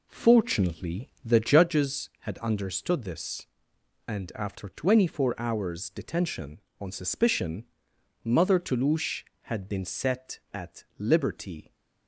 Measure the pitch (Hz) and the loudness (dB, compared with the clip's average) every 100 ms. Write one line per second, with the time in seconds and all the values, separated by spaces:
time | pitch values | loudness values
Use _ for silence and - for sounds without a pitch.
0 | _ - 233 240 233 - 92 82 90 90 | _ 2 6 6 4 0 0 -2 -6 -6
1 | 131 _ 110 113 - 147 170 156 139 - | -10 _ 2 2 6 6 6 2 0 -4
2 | - _ - 95 117 104 98 - - 170 | -8 _ -10 -6 -2 -2 -2 -4 -2 -2
3 | 104 80 - - - _ _ _ _ _ | -2 -8 -8 -10 -14 _ _ _ _ _
4 | - 104 92 - 104 - 98 - 165 226 | -8 -6 -6 -6 -8 -6 -14 -2 4 4
5 | 180 - 135 - 117 113 92 85 - - | 4 2 -2 0 -2 -2 -2 -4 -8 -10
6 | - 165 180 - 73 76 _ _ 98 - | -6 -2 -2 -4 -8 -12 _ _ -10 -6
7 | 90 - - - 85 90 - _ _ _ | -6 0 2 2 -2 -4 -10 _ _ _
8 | _ _ 113 127 185 185 - 123 135 156 | _ _ 0 2 4 2 2 0 2 0
9 | - - - _ - 110 95 98 92 - | -2 -8 -12 _ -6 -6 -2 -4 -2 0
10 | 131 127 - - _ 101 - - _ - | 0 -4 -8 -16 _ -10 -10 -14 _ -6
11 | 107 160 127 - - 80 - _ _ _ | 2 2 2 -4 -10 -12 -14 _ _ _